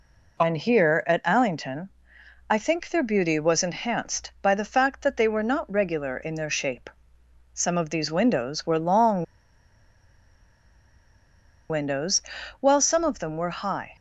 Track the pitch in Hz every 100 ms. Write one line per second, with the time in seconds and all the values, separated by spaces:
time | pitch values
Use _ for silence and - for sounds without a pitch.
0 | _ _ _ _ 165 160 226 240 160 160
1 | - 170 170 214 240 156 - 139 190 _
2 | _ - - - - 214 - 339 - 349
3 | 240 208 170 156 156 165 185 151 233 190
4 | - - - - 196 196 208 262 269 -
5 | 277 - 220 214 220 294 - 202 190 160
6 | 139 131 160 160 151 - 143 120 - _
7 | _ _ _ - _ - - 175 156 160
8 | 151 160 247 156 123 156 - 160 165 202
9 | 233 190 165 _ _ _ _ _ _ _
10 | _ _ _ _ _ _ _ _ _ _
11 | _ _ _ _ _ _ _ 156 143 139
12 | 165 - - - - - 269 285 - 330
13 | 330 - 160 156 175 170 202 156 - -